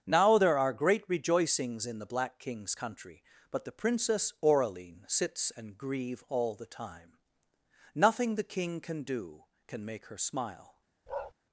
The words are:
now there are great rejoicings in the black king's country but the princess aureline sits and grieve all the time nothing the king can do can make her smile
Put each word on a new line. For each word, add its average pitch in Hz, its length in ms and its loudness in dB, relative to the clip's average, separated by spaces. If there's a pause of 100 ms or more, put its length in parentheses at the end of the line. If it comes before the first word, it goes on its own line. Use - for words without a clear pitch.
now 190 300 6
there 180 200 6
are 135 160 2
great 170 340 2
rejoicings 151 760 0
in 113 140 -8
the 107 60 -10
black 123 340 -4
king's 110 340 -8
country 95 500 -10 (280)
but - 140 -4
the 127 60 -8
princess 220 720 -2
aureline 95 680 2
sits - 420 -4
and 107 260 -14
grieve 131 520 -6
all 120 260 0
the 110 100 -14
time 85 520 -16 (760)
nothing 220 420 4
the 202 80 -4
king 175 360 -4
can 156 240 -6
do 101 420 -6 (220)
can 110 160 -10
make 107 220 -10
her 104 120 -14
smile - 580 -6 (760)